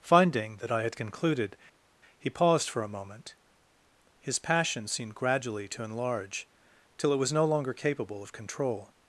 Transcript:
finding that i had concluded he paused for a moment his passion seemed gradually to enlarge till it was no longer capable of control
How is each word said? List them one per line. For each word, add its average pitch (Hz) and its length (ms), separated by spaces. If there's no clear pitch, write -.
finding 127 560
that - 140
i 113 100
had 117 140
concluded 113 600
he - 120
paused 170 380
for 117 140
a 104 140
moment 98 400
his - 220
passion 160 480
seemed 110 260
gradually 123 540
to - 140
enlarge 110 680
till 143 140
it 139 60
was 131 140
no 156 120
longer 147 300
capable 104 480
of 98 100
control 110 640